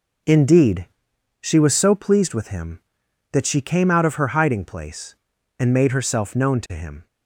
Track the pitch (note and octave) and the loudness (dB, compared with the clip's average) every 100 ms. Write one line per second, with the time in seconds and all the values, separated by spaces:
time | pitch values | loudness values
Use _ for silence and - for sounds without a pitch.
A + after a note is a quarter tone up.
0 | _ _ - D#3 C3+ F3 B2+ F2+ F2+ _ | _ _ 2 4 6 6 6 0 -8 _
1 | _ _ _ _ - D#3+ D3+ - G3 G3+ | _ _ _ _ 0 2 2 2 0 0
2 | - G3+ F3+ A2+ - F#2 E2 E2 _ _ | 0 0 0 -4 -6 -10 -10 -14 _ _
3 | _ _ _ C#3+ - D3 - F3 F#3 E3+ | _ _ _ -4 -2 -4 -2 -2 0 2
4 | E3 D3 C3+ D#3 D#3 A2 E2+ E2+ D#2 - | 0 -2 -4 -2 -2 -2 -6 -12 -14 -14
5 | - _ _ _ _ _ B2 B2+ C3+ C3+ | -18 _ _ _ _ _ 0 2 2 0
6 | - A#2 G#2 B2 C3+ B2+ - E2+ D#2+ D2 | -4 -4 -4 -2 -2 -2 -4 -12 -12 -14
7 | _ _ | _ _